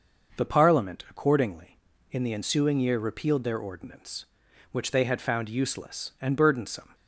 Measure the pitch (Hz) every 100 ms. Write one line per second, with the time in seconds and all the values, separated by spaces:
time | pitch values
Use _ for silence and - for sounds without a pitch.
0 | _ _ _ - - 151 165 151 95 85
1 | - - 139 147 117 82 82 _ _ _
2 | _ 131 123 107 - 151 147 143 127 120
3 | 110 - 151 147 120 113 101 90 - -
4 | - - - _ _ _ _ 131 - 135
5 | 123 123 - 117 110 117 135 - - -
6 | - _ 131 139 156 127 101 - - _